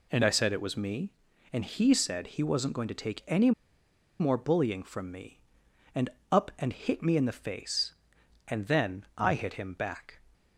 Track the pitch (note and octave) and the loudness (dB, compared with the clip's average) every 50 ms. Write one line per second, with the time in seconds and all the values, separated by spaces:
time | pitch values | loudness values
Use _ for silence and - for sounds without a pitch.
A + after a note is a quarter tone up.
0 | _ _ - B2 A2 G#2 - - A#2 G#2 G2+ - G2+ F#2+ - G2+ G2+ G2 G2+ B2 | _ _ 2 4 4 4 4 2 2 0 0 -2 -4 -4 -4 -4 -4 -4 -4 -4
1 | F#3 G3+ _ _ _ _ _ _ _ - - B2 G#2 - - - G#3+ C4+ C4 - | -6 -8 _ _ _ _ _ _ _ -6 -4 -4 -4 -4 -2 2 4 6 6 4
2 | - - F#2 F2+ F2+ - - - D3+ D3+ D3+ C3+ A#2+ C3+ - A#2+ A#2 A2 G2+ - | 2 -2 -4 -6 -6 -6 -4 -4 0 0 0 0 0 -2 -2 -4 -4 -4 -6 -4
3 | - A2+ G#2 - _ - D3+ F#3 A#3 B3+ A#3 _ _ _ _ _ _ _ _ _ | -6 -6 -6 -6 _ -2 2 4 6 4 4 _ _ _ _ _ _ _ _ _
4 | _ _ _ - E3+ C#3 C3 B2 B2+ D3 E3 F3+ D3 A2+ G2 F#2 F#2 - - A2 | _ _ _ -2 2 2 2 2 2 2 2 2 2 0 0 -4 -8 -8 -8 -8
5 | F#2 F2+ F2+ F#2 G#2 A2+ - _ _ _ _ _ _ _ _ _ _ _ _ C3 | -8 -8 -10 -12 -14 -16 -18 _ _ _ _ _ _ _ _ _ _ _ _ -2
6 | B2+ - - _ _ _ - G3+ - - - - D3+ B2+ - - - - C4 - | -2 -2 -4 _ _ _ 2 2 2 0 -8 -4 -4 -4 -4 -4 -2 -4 -2 0
7 | - E3 E3 D3+ C3 A#2+ - - - - F#2 - - - - - - - - _ | 2 2 2 4 2 0 -2 -4 -8 -8 -8 -8 -8 -6 -4 -4 -4 -4 -6 _
8 | _ _ _ _ _ _ _ _ _ - A#2+ A2 G2+ G2 D3 D#3+ A#2+ F#2+ F#2 G2 | _ _ _ _ _ _ _ _ _ -6 -4 -4 0 0 2 2 2 0 -4 -8
9 | - - _ - A2 F#3 F3+ B2 - F#2 - - G2+ F#2+ F2+ - G#2+ G2 F2+ - | -12 -16 _ 0 2 2 2 2 -2 -6 -6 -6 -8 -8 -6 -6 -6 -6 -6 -10
10 | - - - - _ - _ _ _ _ _ | -14 -20 -20 -20 _ -20 _ _ _ _ _